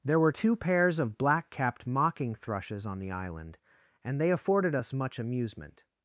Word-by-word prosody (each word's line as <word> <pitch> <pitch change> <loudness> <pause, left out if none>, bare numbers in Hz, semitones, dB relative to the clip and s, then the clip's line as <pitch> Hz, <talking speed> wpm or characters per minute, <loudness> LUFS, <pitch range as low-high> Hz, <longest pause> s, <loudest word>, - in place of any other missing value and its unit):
There 150 +4 +4
were 160 -1 +6
two 220 +10 +2
pairs 180 -3 +3
of 110 -7 -2
Black 145 +5 +2
capped 125 -3 -2
Mocking 135 -1 0
thrushes 105 -1 -7
on 95 -2 -7
the 95 0 -8
island 85 -3 -9 0.5
and 135 +4 -3
they 170 +3 +4
afforded 180 -3 +2
us 130 -1 -2
much 130 -1 -4
amusement. 115 -10 -6
130 Hz, 180 wpm, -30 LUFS, 110-160 Hz, 0.5 s, were